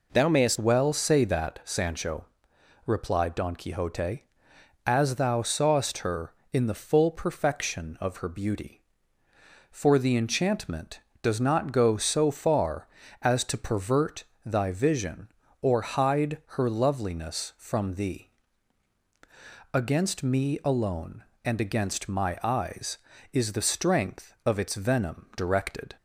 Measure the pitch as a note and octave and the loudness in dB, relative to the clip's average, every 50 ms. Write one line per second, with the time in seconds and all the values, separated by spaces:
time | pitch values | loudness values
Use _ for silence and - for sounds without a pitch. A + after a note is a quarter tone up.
0 | _ _ - A#2 C#3 E3 D#3+ C#3+ B2 A2+ - - G#2+ A2+ A#2+ B2 C3+ D3 D3 - | _ _ 2 4 4 6 6 4 4 4 2 2 4 4 4 4 4 2 0 -2
1 | - - D#3 C#3+ B2 F#2+ F2+ D#2+ D#2+ D2+ - - - - - - F#2 E2+ E2 - | 2 4 4 4 4 4 2 -2 -2 -4 -8 -12 -12 -6 -4 -2 -2 -2 -2 -4
2 | - E2+ D#2 D2+ - _ _ _ _ _ _ _ _ _ _ _ _ - A2 G2+ | -4 -6 -6 -6 -10 _ _ _ _ _ _ _ _ _ _ _ _ -2 -2 -2
3 | - - G#2 F2 E2+ E2+ E2 - F#2+ F2+ F2+ - - F2+ F2+ F#2 F2 E2+ - - | 0 0 2 2 2 0 0 -4 -4 -4 -6 -8 -10 -8 -4 -4 -4 -4 -4 -4
4 | F2 F2 A2 C#3 _ _ _ _ _ _ - - - _ _ _ _ - B2 C3+ | -4 -4 -4 -8 _ _ _ _ _ _ -20 -20 -20 _ _ _ _ 0 2 2
5 | D3 C3+ B2+ - C3+ B2 A#2+ A#2 A2+ - - - D3 D3+ D3+ C#3+ B2 - - - | 2 2 2 0 0 2 2 0 0 -2 -2 2 2 4 4 2 0 -2 -8 -6
6 | - F2+ F2 E2 E2 - _ _ _ _ - C3+ B2 A2 G2 - - - - D#3 | -4 -4 -4 -4 -6 -10 _ _ _ _ -2 0 0 0 -2 -6 -2 2 4 4
7 | D#3+ E3 D#3+ - - F3+ - - - D3 C#3 - - - - F#2+ E2 D#2+ E2 - | 4 4 0 -2 -6 -6 -4 0 -2 -2 0 -2 -6 -6 -6 -8 -10 -10 -8 -6
8 | G2 F#2+ F#2 - - F2+ F2 G2+ G2 G#2 G#2 - - - - _ _ _ _ _ | -6 -6 -6 -6 -8 -8 -6 -4 -2 -2 -2 -4 -6 -14 -16 _ _ _ _ _
9 | _ _ _ _ _ _ _ _ _ - - - _ _ - - - C#3+ C#3+ C3+ | _ _ _ _ _ _ _ _ _ -20 -20 -20 _ _ -18 2 4 6 6 6
10 | B2 C3 B2 A#2 A2+ A2+ - - F3 G3 G#3 - - - E2 D#2 E2+ - - - | 4 2 2 2 0 0 0 0 0 0 0 -2 -4 -8 -8 -8 -10 -14 -18 -20
11 | _ _ _ _ - A#2 A2 A2 B2 C3+ D#3 E3 - D3 A#2 B2+ A#2+ A2+ A2 G#2 | _ _ _ _ -2 0 0 2 2 2 2 0 -2 0 2 4 4 4 4 2
12 | - - - D3+ D#3 D3+ C#3 - - D#3+ D#3 C3 F2+ D#2+ D2+ - - _ _ - | -2 0 2 2 2 2 0 0 0 2 2 2 2 0 -2 -6 -10 _ _ -20
13 | - - - _ - B2 B2 B2+ - - - - - - A#2+ G2+ F#2 G2+ C3 C#3 | -20 -20 -20 _ 0 2 2 2 0 -4 -6 -6 -2 -2 -2 -2 0 2 2 2
14 | D#3 - - - - _ _ _ _ A2 G2+ G#2 G2 F#2+ F#2 F#2 B2 D#3 D#3 B2+ | 2 0 -6 -14 -20 _ _ _ _ -2 0 0 0 0 0 2 2 2 2 0
15 | G2+ E2+ D2+ - G#2 - _ _ _ _ _ _ - C3+ B2 A#2 G2+ - - - | -2 -6 -8 -10 -16 -20 _ _ _ _ _ _ 0 2 2 2 0 -2 0 0
16 | C3+ C3+ C#3+ D3 D3+ D3+ D3+ - _ _ - - B2+ A#2+ A2 A2 B2 C#3+ D3 C3 | 2 2 2 2 0 -2 -4 -10 _ _ -2 0 0 0 2 2 2 0 0 0
17 | G#2+ F#2+ F2 E2 D#2+ D#2+ - - - - _ _ - - - A2+ G2+ F#2+ F2+ F#2 | -4 -4 -4 -6 -8 -8 -8 -8 -10 -10 _ _ -10 -4 -2 -2 -2 -2 -2 -4
18 | G#2 F#2 - - - _ _ _ _ _ _ _ _ _ _ _ _ _ _ _ | -4 -4 -6 -8 -14 _ _ _ _ _ _ _ _ _ _ _ _ _ _ _
19 | _ _ _ _ - _ - - - - - - - _ - C3+ A#2+ A2 C#3 D#3 | _ _ _ _ -20 _ -20 -20 -20 -20 -20 -20 -16 _ -2 0 2 2 2 2
20 | F#3+ F#3+ - - C#3+ B2+ B2+ C3 C3+ C#3 C#3+ - - C#3+ C3 B2 A2+ G2 F2+ D#2+ | 2 0 -2 -2 0 0 2 2 2 0 -2 -2 0 0 0 2 0 0 -2 -4
21 | E2+ F#2 G2 A2 - _ _ _ - B2 A#2 G2+ A2+ G2+ - A2+ G2+ F#2 - - | -6 -10 -14 -16 -20 _ _ _ -4 -4 -2 -2 -2 -2 0 -2 -2 -2 -4 -6
22 | - - G2 F#2+ G2 F2+ F2 - - A2+ B2+ A#2+ F#2 - - - - - - _ | -6 -4 -2 0 0 -2 -2 -2 -2 -2 0 -2 -2 -6 -8 -10 -10 -10 -10 _
23 | _ _ - - - - - C3+ A2+ G#2+ G2+ G#2+ - - - - - F3 F#3+ D3 | _ _ -20 -20 -20 -4 -2 -2 0 0 -2 -2 -2 -2 -2 0 0 2 2 2
24 | G2+ F2+ - - - - _ _ _ A#2+ G#2+ G2+ G2 - - G2+ F#2+ A#2+ C3 B2 | 0 -2 -8 -14 -20 -20 _ _ _ 0 0 0 -2 -4 -6 -4 0 0 2 2
25 | G2+ D#2+ - - - _ - - F#2 F2 F#2+ G2 - - - - - - - _ | 0 -2 -6 -10 -18 _ -6 -4 0 2 2 0 0 -2 -10 -10 -12 -14 -16 _